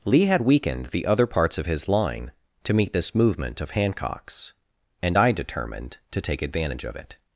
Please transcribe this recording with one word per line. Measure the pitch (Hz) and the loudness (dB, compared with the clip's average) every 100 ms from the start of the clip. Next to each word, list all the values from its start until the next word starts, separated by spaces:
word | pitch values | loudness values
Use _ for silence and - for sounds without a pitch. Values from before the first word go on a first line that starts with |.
Lee | - 139 | 4 4
had | 196 185 | 4 2
weakened | 117 143 78 65 - | 4 4 2 -4 -4
the | 90 | -4
other | - 110 120 | 0 2 2
parts | - 82 - | 2 2 0
of | 78 | -2
his | 78 - | -2 2
line | 101 90 57 60 _ _ _ | 0 0 -4 -10 _ _ _
to | - | 0
meet | 107 101 | 2 2
this | 90 - 110 | 0 0 4
movement | 117 80 65 - | 2 2 -6 -6
of | 78 | -4
Hancock's, | 107 101 - 57 - - - - _ _ _ _ _ | -2 -2 -2 -6 -8 -6 -6 -6 _ _ _ _ _
and | 90 90 | 2 4
I | 120 | 4
determined | 107 - - 57 52 62 - _ | 2 -4 -6 -6 -8 -12 -14 _
to | - | -4
take | 85 71 | -2 -2
advantage | 71 82 78 62 | -2 -2 -2 -4
of | 58 | -8
it. | - - - _ | -10 -14 -20 _